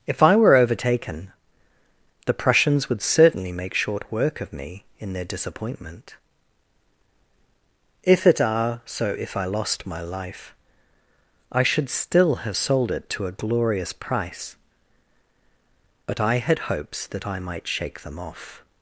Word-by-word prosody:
If 140 +1 0
I 185 +6 +9
were 220 -9 +8
overtaken 120 -8 +1 0.9
the - - +1
Prussians 145 -2 +3
would 105 - -3
certainly 100 - +5
make 90 +1 -8
short 105 -1 -2
work 120 +7 -2
of - - -9
me 75 +7 -12
in 100 -3 -8
their 90 -1 -6
disappointment. 95 -1 -9 1.9
If 185 0 +5
it 175 - +7
are 115 +2 0
so 105 -3 -3
if - - -8
I 95 - -2
lost 105 +3 -3
my 85 - -8
life 90 +2 -10 1.0
I 125 +1 +3
should 140 0 +1
still 175 -6 +3
have 105 -5 -5
sold 130 -3 +1
it - - -6
to 100 - -4
a 90 - -5
glorious 110 -2 -2
price. - - -6 1.5
But - - -6
I 115 +3 +2
had 160 +6 +1
hopes 75 - -6
that - - -9
I 95 -2 -5
might 90 -2 -9
shake - - -5
them - - -12
off. - - -13
110 Hz, 145 wpm, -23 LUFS, 95-130 Hz, 1.9 s, I